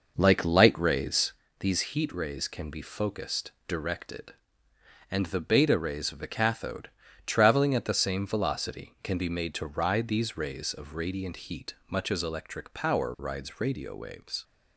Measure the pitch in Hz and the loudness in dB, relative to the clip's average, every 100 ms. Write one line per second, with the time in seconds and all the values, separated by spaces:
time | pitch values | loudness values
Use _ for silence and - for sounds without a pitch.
0 | _ - 95 95 85 85 110 78 82 69 | _ 6 6 6 6 8 8 8 0 2
1 | 85 - - - _ _ 95 90 - 143 | 0 -2 -4 -8 _ _ -2 -2 -2 -2
2 | 156 87 76 71 - - 78 78 - - | -2 -4 -4 -4 -6 -6 -8 -8 -10 -2
3 | 107 - - - - _ - 95 78 87 | -2 -2 -6 -6 -6 _ -6 -4 -2 -4
4 | - - - - _ _ _ _ - - | -8 -14 -14 -20 _ _ _ _ -20 -20
5 | - 98 85 92 - 113 151 104 78 73 | -4 -2 0 -2 2 4 4 2 0 -4
6 | 73 73 76 - 110 113 62 58 - _ | -6 -8 -10 0 0 0 -8 -8 -14 _
7 | - - - - 107 131 143 127 107 101 | -20 -14 -2 6 8 8 4 2 0 0
8 | 98 95 98 107 85 69 - - - _ | 0 0 0 0 0 -2 -6 -8 -14 _
9 | - 90 90 87 85 - 78 76 85 107 | -4 -2 0 -2 -4 -4 -6 0 2 2
10 | 117 110 113 - 73 67 - - 69 80 | 2 0 0 -4 -4 -4 -6 -8 -8 -4
11 | 85 95 92 - - 76 - - _ 95 | -2 -2 -4 -8 -8 -8 -8 -16 _ -4
12 | - 92 82 80 - - - - 160 113 | 0 -2 -2 -4 -8 -12 -10 -6 0 0
13 | 64 64 69 69 69 - 123 120 58 50 | 0 -4 -6 -6 -8 -4 -4 -2 -8 -10
14 | 53 - - - - _ _ | -10 -12 -10 -10 -10 _ _